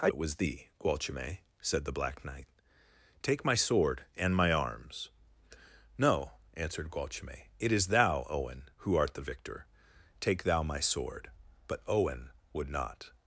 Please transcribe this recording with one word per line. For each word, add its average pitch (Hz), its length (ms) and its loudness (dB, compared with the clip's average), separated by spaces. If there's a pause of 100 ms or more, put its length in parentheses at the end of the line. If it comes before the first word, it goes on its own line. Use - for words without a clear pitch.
'I - 60 6
it - 80 4
was 73 200 -2
thee, 73 440 -2
Gwalchmai,' 71 600 -2 (200)
said 73 260 -2
the 73 60 -4
black 67 320 -4
knight. 67 220 -10 (800)
'Take 139 200 0
my 127 120 4
sword 80 500 2 (100)
and 92 200 2
my 87 160 6
arms.' 62 580 -2 (880)
'No,' 98 360 2 (200)
answered 78 380 -6
Gwalchmai, - 560 -8 (120)
'it 113 120 0
is 101 160 2
thou, 98 420 4
Owen, 65 480 -4
who 98 180 2
art 73 200 4
the 69 80 -8
victor, - 420 -10 (560)
take 95 220 0
thou 82 180 4
my 76 180 -2
sword'; - 520 -4 (360)
but 76 200 -4
Owen 71 420 0 (240)
would 71 160 -4
not. 69 400 -6 (180)